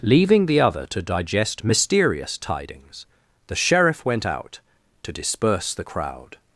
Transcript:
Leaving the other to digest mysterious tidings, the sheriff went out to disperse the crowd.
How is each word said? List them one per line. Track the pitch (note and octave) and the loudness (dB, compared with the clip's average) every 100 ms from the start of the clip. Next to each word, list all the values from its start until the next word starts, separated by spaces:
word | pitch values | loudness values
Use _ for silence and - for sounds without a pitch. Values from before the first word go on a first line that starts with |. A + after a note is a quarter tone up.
Leaving | F#2 C#3+ F#3+ G#3+ F3+ | 6 4 6 4 4
the | D3 | 4
other | B2 D#2+ C2 | 2 0 -8
to | - | -8
digest | F2 F2+ E2+ G2 A2 - | -4 -4 0 -2 -2 -2
mysterious | A2 - - G3 E3 D2+ C2+ - | 0 0 2 2 2 0 -8 -10
tidings, | - D2+ C#2+ C#2 - - - _ _ _ _ | -6 -6 -8 -18 -20 -20 -20 _ _ _ _
the | |
sheriff | F#2+ - F3 E3+ D#3 | -4 2 4 2 0
went | B2+ A#2 | -2 -2
out | F#2+ C2+ - - _ _ _ _ | -2 -6 -10 -20 _ _ _ _
to | - | -14
disperse | - - - A2 F#2+ - | -8 -8 -2 0 0 -4
the | - | -10
crowd. | E2+ F#2+ D2 B1+ B1+ - _ | -8 -6 -6 -10 -18 -20 _